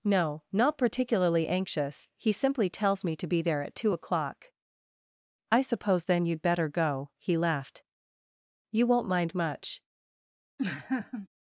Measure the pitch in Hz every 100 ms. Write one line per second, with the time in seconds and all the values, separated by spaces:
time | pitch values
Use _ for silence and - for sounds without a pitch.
0 | 208 196 160 147 _ 190 262 - 240 -
1 | 254 208 180 165 160 185 190 - 143 -
2 | - _ 220 202 269 269 190 - 208 196
3 | 175 160 160 165 165 151 143 - 214 185
4 | - 170 143 - - _ _ _ _ _
5 | _ _ _ _ _ 226 170 220 208 180
6 | - 175 170 165 175 175 156 170 160 135
7 | 139 _ - 165 170 147 139 - _ _
8 | _ _ _ _ _ _ _ 214 233 240
9 | - 180 170 180 165 - - - _ _
10 | _ _ _ _ _ - 208 139 - 254
11 | - 226 196 _